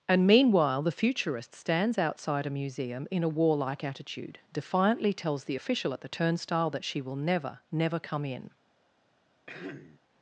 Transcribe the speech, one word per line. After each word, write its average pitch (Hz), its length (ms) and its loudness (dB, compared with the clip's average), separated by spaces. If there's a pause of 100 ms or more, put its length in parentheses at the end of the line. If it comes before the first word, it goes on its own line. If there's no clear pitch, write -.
And 185 200 6
meanwhile 190 540 6
the 160 100 2
Futurist 170 640 -4
stands 190 420 0
outside 147 480 -2
a 147 40 -4
museum 139 600 -6
in 180 120 0
a 165 60 2
warlike 151 540 2
attitude, - 560 -10 (120)
defiantly 196 640 2
tells 147 320 -4
the 143 100 -4
official 143 400 -2
at 127 100 -4
the - 80 -14
turnstile 165 640 0
that 139 140 -6
she - 160 -4
will 131 160 -8
never, 143 420 -2 (120)
never 165 280 -2
come 147 260 -6
in. 127 260 -8 (1700)